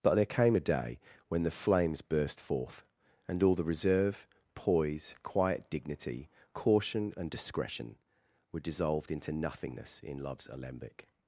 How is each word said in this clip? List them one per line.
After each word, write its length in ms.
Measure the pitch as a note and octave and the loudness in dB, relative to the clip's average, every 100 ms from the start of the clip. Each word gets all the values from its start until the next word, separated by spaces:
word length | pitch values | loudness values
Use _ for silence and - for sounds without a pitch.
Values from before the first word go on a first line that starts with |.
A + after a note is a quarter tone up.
But 120 | F#2 | 6
there 100 | E2 | 4
came 300 | G#2 - A#2+ | 2 4 4
a 40 | G#2 | 4
day 400 | D2 C#2+ A#1+ A#1+ - - _ | 2 0 -2 -10 -16 -20 _
when 160 | E2+ | 0
the 80 | E2 | 0
flames 500 | - - F#2 E2+ D2+ | 0 2 4 4 -2
burst 400 | - D#2 D2 - | -2 0 0 -6
forth, 420 | - C2+ B1+ - _ _ _ _ - | -4 -4 -4 -14 _ _ _ _ -6
and 160 | F2+ | 4
all 120 | F#2+ | 4
the 80 | F2+ | 4
reserve, 640 | D#2+ D#2+ F#2+ F#2+ G2 G2 - _ _ | 0 0 2 4 2 -2 -18 _ _
poise, 600 | - - E2+ D2+ D2+ - - | -4 2 2 2 -4 -10 -12
quiet 460 | - G2 F#2 - - | -4 0 0 0 -4
dignity, 600 | D2+ C#2+ D2 - B1 D#2 _ _ | -6 -6 -8 -6 -8 -12 _ _
caution 600 | - A#2 G#2+ - A2 G#2 - | -2 4 4 4 -4 -4 -6
and 140 | E2+ | -8
discretion 680 | - - E2 C2 - A1+ A1 _ _ _ _ _ | -6 -6 -4 -4 -8 -12 -14 _ _ _ _ _
were 80 | E2 | -8
dissolved 500 | E2 D2+ D#2+ D#2 - | -6 -2 0 0 -2
into 220 | D#2 D2+ | -6 -4
nothingness 680 | D#2 D#2 - C2 A#1+ A1+ - | -4 -4 -4 -10 -10 -12 -14
in 200 | - C#2 | -10 -8
love's 280 | C#2 C2 - | -8 -8 -10
alembic. 640 | C2 B1+ B1+ A#1 - - _ | -10 -10 -10 -12 -16 -20 _